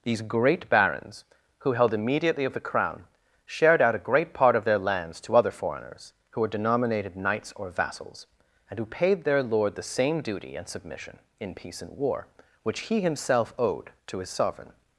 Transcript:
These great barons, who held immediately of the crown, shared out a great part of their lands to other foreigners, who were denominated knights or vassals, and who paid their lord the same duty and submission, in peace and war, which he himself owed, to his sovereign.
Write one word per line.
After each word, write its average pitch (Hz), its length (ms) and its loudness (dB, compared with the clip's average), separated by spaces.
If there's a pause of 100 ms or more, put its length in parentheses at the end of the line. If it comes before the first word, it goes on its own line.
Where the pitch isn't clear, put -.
These 113 200 -2
great 120 440 2
barons, 101 580 2 (340)
who 135 140 0
held 117 200 4
immediately 143 500 0
of 131 100 -2
the - 140 -8
crown, 85 380 -2 (400)
shared 156 380 6
out 117 100 6
a 104 160 -6
great 156 240 2
part 123 220 6
of 107 100 2
their 107 140 4
lands 92 420 -4
to 110 140 -4
other 104 160 6
foreigners, 67 640 -10 (180)
who 117 100 -4
were 110 60 0
denominated 110 680 0
knights 98 400 -4
or 98 140 -10
vassals, - 560 -6 (440)
and 101 100 -10
who 113 60 -4
paid 175 400 0
their 143 180 2
lord 107 320 0
the 87 80 -10
same 143 380 -2
duty 90 340 -8
and 85 120 -10
submission, - 520 -14 (200)
in 95 140 -8
peace - 300 -14
and 87 100 -14
war, 127 360 -4 (340)
which - 260 -4
he 220 140 2
himself 139 560 0
owed, 95 320 -2 (160)
to 101 140 -8
his 92 100 -8
sovereign. - 420 -4 (260)